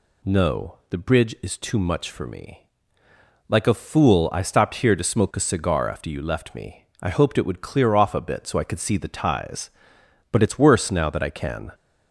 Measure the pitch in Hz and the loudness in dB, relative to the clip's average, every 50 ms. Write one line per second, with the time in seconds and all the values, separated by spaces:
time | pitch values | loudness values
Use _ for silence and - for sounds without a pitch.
0 | _ _ _ _ _ 98 98 98 92 78 62 50 50 90 - _ _ _ - 87 | _ _ _ _ _ 0 2 2 2 2 0 -4 -6 -10 -16 _ _ _ -8 -8
1 | - - 127 123 117 110 - _ - 98 - - - - - 107 90 87 85 78 | 0 2 4 4 4 2 -4 _ -10 -10 -10 -10 -8 -4 -2 -2 0 0 -2 -4
2 | - - - - 73 58 52 50 50 - 82 _ _ _ _ _ _ _ _ _ | -6 -12 -12 -12 -12 -12 -12 -14 -16 -18 -20 _ _ _ _ _ _ _ _ _
3 | _ _ _ _ _ _ _ _ _ - 104 110 - 123 110 - - - - 156 | _ _ _ _ _ _ _ _ _ 0 0 2 2 2 0 0 -4 0 4 6
4 | 151 123 98 85 82 - - 87 95 - - 113 107 - - - - 117 101 85 | 6 8 6 6 4 0 -2 -4 -4 2 2 2 2 2 0 0 2 2 2 2
5 | 87 - - 113 98 - - 101 - - 101 85 80 87 80 69 62 53 52 - | 0 -4 0 0 -2 0 -2 -6 -4 -4 -4 -4 -2 0 0 0 -2 -4 -6 -8
6 | - 85 73 67 73 82 78 - - - - 57 50 50 - _ _ _ _ _ | -10 -10 -8 -6 -4 -4 -6 -6 -6 -14 -14 -14 -14 -14 -16 _ _ _ _ _
7 | - - 85 - 143 139 - 123 - - 90 - - - - 139 127 113 104 104 | -8 -4 2 2 2 2 2 -2 -2 -2 -6 -8 -10 -6 -2 0 2 4 4 4
8 | 104 - - 73 82 - 65 - _ - - 85 76 - 92 90 - - 104 85 | 4 2 0 -8 -6 -6 -8 -8 _ -4 -4 -4 -4 -4 -8 -8 -4 -4 -2 -2
9 | - 80 - - - 90 71 57 - - - - - - _ _ _ _ _ _ | -4 -8 -8 -4 -2 -2 -2 -4 -6 -10 -12 -14 -14 -14 _ _ _ _ _ _
10 | _ _ _ _ _ _ - 113 107 - - - 139 151 123 101 - - 98 87 | _ _ _ _ _ _ 2 2 2 2 2 4 6 6 6 6 2 -2 -2 -2
11 | 80 76 71 78 - 73 - - - 69 57 53 52 - - _ _ _ _ _ | -2 -2 -2 -4 -6 -6 -6 -6 -8 -8 -8 -8 -12 -16 -18 _ _ _ _ _
12 | _ _ | _ _